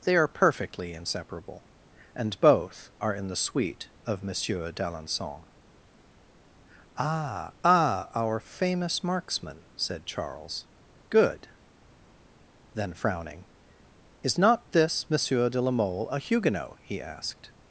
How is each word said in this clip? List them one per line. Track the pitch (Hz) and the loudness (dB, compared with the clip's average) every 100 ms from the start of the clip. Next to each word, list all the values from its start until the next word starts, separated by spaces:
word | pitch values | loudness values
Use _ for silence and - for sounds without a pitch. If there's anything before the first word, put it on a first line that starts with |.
They | - | 4
are | 180 151 | 4 2
perfectly | - 180 - 95 - 87 | 4 4 4 -6 -6 -8
inseparable, | 82 85 92 85 85 - 78 - - - - - | -8 -6 -6 -8 -10 -12 -16 -20 -20 -20 -20 -14
and | - 107 - | -4 -4 6
both | 156 110 87 - - - | 6 6 2 -10 -20 -4
are | 107 | -4
in | 98 95 | -2 -6
the | |
suite | 90 - 147 92 - - - | -4 -4 -2 -2 -4 -16 -10
of | - 95 | -4 -4
Monsieur | 98 92 - 95 82 | -4 -6 -4 -4 -4
d'Alençon." | 82 90 82 78 - 82 73 - - - - - - - - - - - - - - - - | -6 -6 -6 -8 -6 -6 -10 -18 -20 -20 -20 -20 -20 -20 -20 -20 -20 -20 -20 -20 -20 -18 -6
"Ah! | 151 160 147 98 82 - | -4 -2 -4 -8 -10 0
ah! | 170 180 147 95 - | 6 6 6 2 -2
our | 117 113 110 | -2 0 -2
famous | - - 185 180 175 - | -6 -4 -2 0 -2 -2
marksman!" | 180 180 - - 82 80 - | -2 -4 -4 -8 -8 -14 -20
said | - - 85 | -8 -6 -6
Charles. | - - 76 69 78 - - - - - - | -6 -6 -6 -8 -10 -12 -14 -20 -20 -20 2
"Good!" | 220 147 - - - - - - - - - - - - - - | 4 4 0 -14 -20 -20 -20 -20 -20 -20 -20 -20 -20 -20 -20 -10
Then | 110 101 | -6 -6
frowning: | 85 110 87 80 78 92 - _ - - - - - | -2 -2 -2 -8 -14 -20 -20 _ -20 -20 -20 -20 -6
"Is | 131 - | -2 4
not | 190 175 - | 4 4 4
this | 170 160 - - | 4 4 0 0
Monsieur | 151 - 127 120 | -2 2 2 2
de | 127 | 2
la | 127 | 2
Mole | 123 101 90 113 | 2 2 0 -2
a | 139 | -4
Huguenot?" | - 233 185 92 65 - | 0 2 2 0 -6 -12
he | - 95 | -8 -8
asked. | 73 76 - - - - - | -8 -8 -10 -12 -20 -20 -20